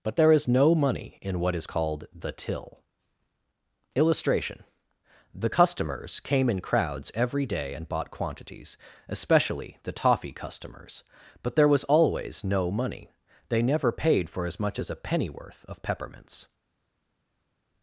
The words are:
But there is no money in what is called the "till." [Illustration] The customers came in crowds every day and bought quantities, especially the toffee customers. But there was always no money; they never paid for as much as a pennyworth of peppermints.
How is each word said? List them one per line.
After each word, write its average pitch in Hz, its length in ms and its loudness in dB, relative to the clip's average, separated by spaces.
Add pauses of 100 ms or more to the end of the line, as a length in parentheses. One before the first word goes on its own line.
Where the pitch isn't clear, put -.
But 110 120 -4
there 156 160 8
is 151 160 6
no 135 260 6
money 139 480 0
in 92 180 -2
what 87 160 2
is 82 120 -4
called 78 480 -2
the 82 180 -6
"till." - 540 -8 (1120)
[Illustration] 143 680 2 (720)
The 107 160 -2
customers - 720 0
came 135 300 2
in 95 100 0
crowds 78 540 -2
every 123 320 -2
day 73 280 -4
and 78 140 -8
bought 80 220 -4
quantities, - 680 -8 (300)
especially - 760 0
the 90 80 -6
toffee 113 400 0
customers. - 720 -12 (380)
But - 140 -4
there 151 120 6
was 143 160 4
always 95 600 2
no 95 260 0
money; 110 400 -6 (380)
they 117 140 2
never 131 300 2
paid 113 380 2
for 87 160 -4
as 85 140 -6
much 104 180 -2
as - 120 -4
a 80 60 -4
pennyworth - 720 -6
of - 160 -14
peppermints. - 640 -8 (1300)